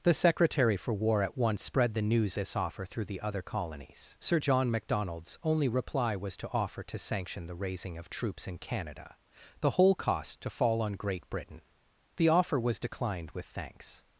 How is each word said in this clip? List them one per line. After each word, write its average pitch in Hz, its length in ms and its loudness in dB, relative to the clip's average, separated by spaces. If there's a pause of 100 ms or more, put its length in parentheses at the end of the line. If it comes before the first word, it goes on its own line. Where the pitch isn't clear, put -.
The 170 120 6
secretary 147 600 4
for 113 180 -2
war 107 260 4
at 95 160 0
once 110 240 2
spread 120 320 2
the 107 80 0
news 107 340 4
this 101 240 -2
offer 92 260 -4
through 104 220 -4
the 95 160 -6
other 104 200 -4
colonies. - 800 -6
Sir - 180 2
John 131 360 2
Macdonald's 101 720 -2
only 156 240 2
reply 120 480 0
was 95 220 -4
to - 140 -8
offer 104 300 -2
to - 160 -8
sanction 92 480 -4
the 87 80 -8
raising 92 420 -4
of 85 140 -10
troops - 380 -4
in 90 100 -8
Canada, 78 600 -8 (420)
the 139 120 2
whole 190 220 6
cost - 480 -2
to - 80 -4
fall 113 320 0
on 104 120 0
Great 95 360 -4
Britain. 80 320 -8 (540)
The 160 140 4
offer 160 300 4
was 117 200 0
declined 95 520 -4
with 90 140 -8
thanks. - 560 -10 (180)